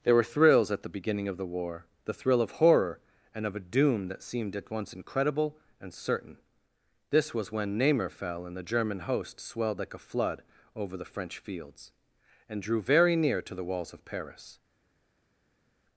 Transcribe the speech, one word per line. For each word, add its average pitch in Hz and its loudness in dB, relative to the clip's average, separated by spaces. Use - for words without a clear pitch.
There 120 6
were 117 6
thrills 135 6
at 101 -2
the - -10
beginning 101 -2
of 92 -4
the 92 -4
war; 87 -6
the 107 -4
thrill 127 2
of 110 -2
horror 131 4
and 107 -4
of 98 -2
a - -4
doom 104 2
that 95 -10
seemed 107 -4
at 101 -8
once 107 -6
incredible 143 -2
and 95 -12
certain; - -4
this 147 0
was 107 -2
when 104 -2
Namur 123 2
fell 90 -6
and 90 -10
the 87 -8
German 110 0
host 101 -4
swelled 110 -4
like 95 -6
a - -14
flood 101 -2
over 95 -4
the 85 -10
French 92 -6
fields, 80 -12
and 104 -6
drew 110 0
very 165 4
near 135 2
to - -10
the 92 -6
walls 87 -4
of 82 -20
Paris. - -10